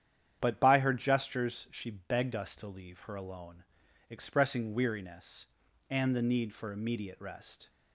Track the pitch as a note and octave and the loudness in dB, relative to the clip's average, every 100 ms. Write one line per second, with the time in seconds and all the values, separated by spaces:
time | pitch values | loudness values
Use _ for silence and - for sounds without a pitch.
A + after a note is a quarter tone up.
0 | _ _ _ _ B2 A2+ C3 C#3 C3+ B2 | _ _ _ _ 0 6 8 8 6 2
1 | - C3+ - C3 A#2+ - - - A#2+ G2+ | 4 2 2 -2 -2 -4 -12 -10 -10 -12
2 | _ B2 B2+ A2+ G2+ - G#2 F#2+ F2+ F2 | _ 0 2 -2 -6 -8 -10 -10 -14 -14
3 | - G2+ F#2+ F#2 F2 F2 - _ _ _ | -10 -8 -8 -10 -12 -16 -20 _ _ _
4 | _ A2+ - C#3+ C3+ B2 A2 G#2+ B2+ G#2+ | _ -12 0 4 4 2 -2 0 0 0
5 | F#2 E2+ - - - _ _ _ _ C3+ | -8 -12 -14 -14 -16 _ _ _ _ 0
6 | C3 B2 A#2+ B2 A2+ - G#2+ G2+ A2+ A#2 | 2 2 2 0 -2 -6 -8 -4 -4 -4
7 | G2 F#2 G2 F2+ - - - _ _ | -6 -10 -12 -10 -12 -14 -16 _ _